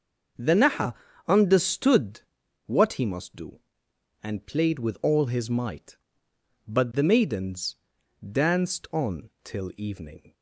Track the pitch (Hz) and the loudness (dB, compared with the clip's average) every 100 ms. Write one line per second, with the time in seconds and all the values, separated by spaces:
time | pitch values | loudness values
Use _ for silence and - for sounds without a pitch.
0 | _ _ _ - 123 185 277 - 120 - | _ _ _ -4 2 4 4 2 -6 -6
1 | _ _ - 208 190 185 - - 262 240 | _ _ 2 4 6 4 2 0 4 4
2 | 104 - _ _ _ _ - 131 208 - | 2 -14 _ _ _ _ -4 2 2 2
3 | 117 90 - - 78 69 _ _ _ _ | -2 -4 -10 -14 -14 -14 _ _ _ _
4 | _ _ 107 104 - 151 165 143 117 104 | _ _ -8 -8 -6 -2 -2 0 -4 -2
5 | 147 151 135 123 113 120 120 78 - _ | 0 2 2 -2 -2 -2 -4 -8 -16 _
6 | _ _ _ _ _ _ - 113 123 127 | _ _ _ _ _ _ -4 -2 0 0
7 | 151 233 180 101 95 92 - - _ _ | 4 4 2 -2 -4 -6 -10 -12 _ _
8 | _ _ 101 113 156 180 180 - - 160 | _ _ -4 0 2 2 0 -4 -6 -2
9 | 120 82 - _ - 101 92 - 104 95 | -2 -4 -10 _ -10 -6 -6 -6 -8 -6
10 | 76 - - _ | -12 -14 -20 _